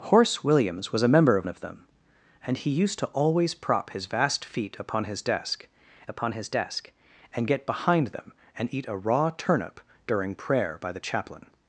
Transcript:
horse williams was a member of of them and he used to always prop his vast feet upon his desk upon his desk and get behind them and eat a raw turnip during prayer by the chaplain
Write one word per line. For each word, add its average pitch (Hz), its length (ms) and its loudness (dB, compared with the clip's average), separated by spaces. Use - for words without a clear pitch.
horse 226 380 4
williams 117 480 2
was 113 120 2
a 120 100 6
member 143 240 8
of 92 100 -2
of 87 140 -8
them - 260 -14
and 127 120 -2
he - 140 -4
used 185 280 0
to 131 80 -2
always 160 480 0
prop - 360 -2
his 95 160 -8
vast 127 380 0
feet - 360 -6
upon 107 260 -2
his 101 160 -6
desk - 480 -4
upon 113 240 -4
his 107 140 -8
desk - 460 -6
and 120 100 -2
get 135 220 -2
behind 160 400 2
them - 260 -12
and 117 160 -4
eat 135 140 -6
a 107 100 -6
raw 113 320 0
turnip - 520 -2
during 98 260 -2
prayer 92 480 -2
by 90 100 -6
the 90 140 -10
chaplain - 400 -6